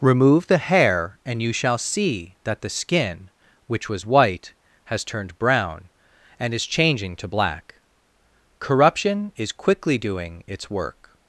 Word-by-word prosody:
Remove 135 +5 +6
the 190 - +5
hair 100 - +3
and 120 -3 -5
you 115 0 -1
shall 120 +1 +1
see 115 - -2
that 110 -1 -5
the - - -7
skin, 100 - -2 0.4
which 115 -1 -5
was 100 -1 -6
white, 120 -8 +3 0.3
has - - -4
turned 95 -5 -9
brown 95 -8 0 0.5
and 120 -1 -3
is 115 - -1
changing 125 - +1
to - - -10
black. - - -3 0.8
Corruption 200 +9 +3
is 110 -2 -5
quickly 190 -8 0
doing 90 -6 -7
its 95 -1 -11
work. - - -7
115 Hz, 145 wpm, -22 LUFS, 95-150 Hz, 0.8 s, Remove